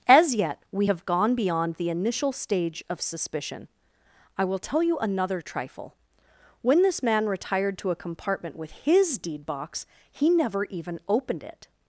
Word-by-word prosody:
As 280 +1 +10
yet 170 -9 -1
we 200 +1 +1
have 190 -4 0
gone 210 +7 +3
beyond 165 -6 0
the 170 0 -2
initial 235 - 0
stage 175 -9 -2
of 175 - -5
suspicion. 160 -2 -4 0.7
I 195 - +2
will 190 0 -1
tell 310 - 0
you 335 -2 +2
another 190 -4 -1
trifle. - - -8 0.7
When 290 +9 +6
this 380 -6 +2
man 220 -3 +3
retired 195 0 -1
to 185 - -2
a - - -1
compartment 170 -1 -5
with 160 -1 -9
his 335 - +4
deed 150 -3 -8
box, 150 0 -6 0.3
he 300 +4 +2
never 230 - +2
even 175 -2 -8
opened 230 +6 0
it. - - -15
195 Hz, 165 wpm, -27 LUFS, 170-245 Hz, 0.7 s, As